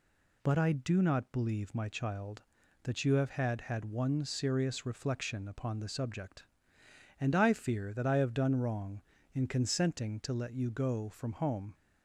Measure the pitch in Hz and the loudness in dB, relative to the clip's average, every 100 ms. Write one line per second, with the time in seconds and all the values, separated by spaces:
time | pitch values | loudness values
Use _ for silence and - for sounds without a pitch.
0 | _ _ _ _ 139 143 160 147 - 180 | _ _ _ _ 2 4 4 2 4 4
1 | 180 135 - 127 113 107 104 117 107 - | 6 2 0 -2 0 0 -2 -4 -4 -4
2 | 113 98 101 104 _ _ _ _ - 120 | -4 -4 -8 -12 _ _ _ _ -6 0
3 | 139 135 139 - 127 117 - 113 107 110 | 4 4 2 0 -2 -2 -4 -4 -4 -2
4 | 131 147 139 - 139 131 131 123 127 - | 0 0 -2 -2 0 2 0 -2 -6 -4
5 | 143 127 - 104 98 98 120 107 107 - | -4 -4 -4 -6 -8 -6 -6 -4 -6 -4
6 | 127 107 95 - - _ _ _ - - | -4 -6 -12 -16 -20 _ _ _ -20 -20
7 | - _ 135 170 226 220 - 110 101 110 | -20 _ 2 6 4 4 0 -2 -2 -2
8 | 127 139 131 117 135 131 120 107 98 101 | 2 4 4 2 2 2 0 -2 -4 -10
9 | _ _ _ 135 131 131 120 - 175 - | _ _ _ -4 0 0 0 2 0 0
10 | 110 107 - 120 120 123 123 110 131 117 | -6 -4 -4 -4 -4 -2 -4 0 0 0
11 | 107 - 117 107 156 107 101 - _ _ | -4 -6 -8 -2 -2 -2 -6 -14 _ _